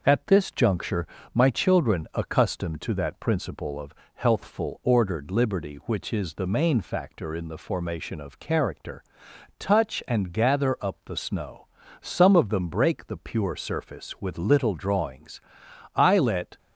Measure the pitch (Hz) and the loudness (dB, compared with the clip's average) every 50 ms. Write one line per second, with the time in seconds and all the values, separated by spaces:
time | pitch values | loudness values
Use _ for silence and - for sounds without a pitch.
0 | _ 139 143 - _ - 190 202 190 - _ - 117 104 92 85 - - 98 87 | _ 4 2 2 _ 4 4 4 4 0 _ 2 4 4 4 2 -2 -2 -2 -2
1 | 85 - - - - - _ 117 127 139 - - - 185 185 180 147 117 98 85 | -2 -4 -12 -20 -20 -4 _ 4 4 4 2 2 2 4 4 4 4 4 0 0
2 | 80 - - - 104 _ - 131 120 - - _ 101 85 80 78 - - 104 92 | -2 -4 -4 -6 -4 _ 2 2 2 2 0 _ -4 -4 -4 -4 -2 -2 -2 0
3 | 87 78 - _ - 120 107 90 - - 78 - 87 73 71 71 73 73 - - | -2 -4 -4 _ -2 0 0 0 -2 -8 -8 -6 -6 -6 -6 -6 -8 -10 -14 -20
4 | _ _ _ - - 120 113 104 - - _ - 85 73 - - _ 127 123 120 | _ _ _ 0 2 2 2 2 -2 -12 _ -6 -4 -4 -6 -4 _ 2 4 4
5 | 113 92 90 76 71 76 95 113 123 113 101 87 76 76 73 71 _ - 113 98 | 2 0 -2 -6 -6 -4 0 0 0 0 -2 -4 -6 -8 -12 -10 _ -4 -4 -4
6 | - - 120 107 98 82 - - 92 90 101 123 160 170 147 113 92 - - 85 | -4 -4 -4 -4 -4 -4 -4 -4 -4 -2 0 0 0 2 0 0 -2 -2 -6 -6
7 | 71 - _ - 87 80 80 82 82 80 80 80 - - 104 90 87 85 85 82 | -6 -8 _ -10 -8 -6 -6 -6 -6 -8 -10 -12 -6 -6 -4 -4 -2 -4 -6 -6
8 | - - 95 80 73 71 - _ - - 160 160 135 98 76 _ - - - - | -8 -10 -10 -10 -10 -12 -14 _ -6 -2 0 0 0 -2 -4 _ -12 -14 -14 -14
9 | _ _ _ _ - - - - - _ _ _ - - 202 220 220 - - - | _ _ _ _ -20 -20 -20 -20 -20 _ _ _ 0 2 2 2 2 0 -6 -12
10 | - - 123 107 95 90 87 110 113 127 143 139 143 131 127 _ - 98 90 _ | -4 -2 0 0 0 -2 0 0 2 2 2 2 0 -2 -2 _ -4 -6 -6 _
11 | _ - 90 - - - 104 85 76 67 - - - _ _ _ - - - - | _ -10 -10 -8 -6 -4 -4 -4 -4 -8 -12 -18 -20 _ _ _ -20 -20 -20 -18
12 | - - - - 175 196 196 175 127 98 107 95 90 85 82 98 127 170 156 - | -14 -12 2 4 6 6 6 4 4 2 0 -2 -2 -2 -2 0 0 0 -2 -4
13 | - _ 107 90 _ - - 113 101 90 76 - - - 85 78 - - 73 71 | -8 _ -12 -12 _ -4 -2 -2 -2 -2 -4 -6 -6 -6 -6 -6 -6 -8 -18 -16
14 | - - - _ 95 95 85 85 87 107 143 139 139 113 92 78 - 98 101 95 | -14 -16 -12 _ -8 -8 -6 -4 2 2 2 2 2 0 -2 -2 -2 -2 0 0
15 | 80 69 67 67 - - - - _ _ - - - - - - - - _ - | -2 -4 -8 -16 -20 -20 -20 -20 _ _ -20 -20 -20 -20 -20 -20 -20 -6 _ 2
16 | 139 170 202 196 143 117 98 90 90 _ - _ _ _ _ | 4 4 4 4 2 2 0 0 -4 _ -14 _ _ _ _